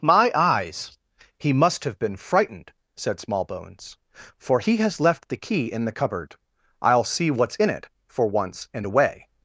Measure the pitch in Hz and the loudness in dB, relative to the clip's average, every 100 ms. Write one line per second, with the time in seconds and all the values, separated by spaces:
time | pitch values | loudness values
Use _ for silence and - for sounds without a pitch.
0 | 156 185 233 - 175 113 87 - - _ | 6 4 4 2 2 2 -2 -10 -16 _
1 | _ _ - _ 151 135 170 - 131 110 | _ _ -20 _ 0 4 2 2 -8 -4
2 | 107 95 - 185 214 92 - _ _ - | -4 -6 0 0 0 -6 -20 _ _ -6
3 | 120 98 - 101 90 92 87 92 - - | -6 -4 -4 -4 -4 -8 -12 -18 -20 -20
4 | _ - - _ - 127 214 226 220 - | _ -20 -20 _ 0 2 2 2 0 2
5 | 160 165 _ 123 - 208 - 113 113 - | 0 0 _ -12 -4 -2 -2 -4 -4 -2
6 | 139 92 76 - _ _ _ _ 117 123 | -4 -4 -10 -18 _ _ _ _ 2 2
7 | 113 - 170 120 117 - 214 82 - _ | 2 -2 -2 0 -2 0 -2 -2 -12 _
8 | _ - 110 101 92 - - 120 101 113 | _ -2 0 0 -4 -8 -12 -10 0 2
9 | 135 - _ _ | 2 -2 _ _